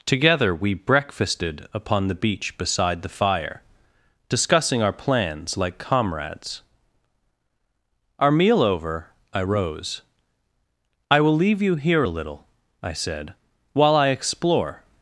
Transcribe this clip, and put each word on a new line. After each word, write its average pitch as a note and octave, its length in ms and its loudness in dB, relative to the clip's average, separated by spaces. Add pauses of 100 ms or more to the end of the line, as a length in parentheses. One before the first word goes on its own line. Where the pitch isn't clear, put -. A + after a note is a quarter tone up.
Together C#3 480 4
we G2 200 -2
breakfasted F#2+ 1000 -2
upon G2+ 340 -2
the F#2+ 80 -2
beach - 420 -4
beside F2 440 -4
the E2+ 80 -10
fire, F#2+ 540 -2 (680)
discussing C#3+ 520 0
our G2+ 120 0
plans E2 640 -4
like F#2 200 -4
comrades. E2+ 840 -4 (1600)
Our C#3+ 120 4
meal F#3 300 4
over, E2 460 -2 (260)
I F#2+ 100 -2
rose. F#2 600 -2 (1080)
"I D3 100 6
will D#3 140 4
leave F#3+ 260 2
you F#3+ 140 2
here D#3 280 2
a A2 80 2
little," D#2 380 -8 (340)
I F2+ 120 -6
said, D2+ 400 -8 (400)
"while D3 220 4
I C#3+ 140 4
explore." B2+ 760 -2 (180)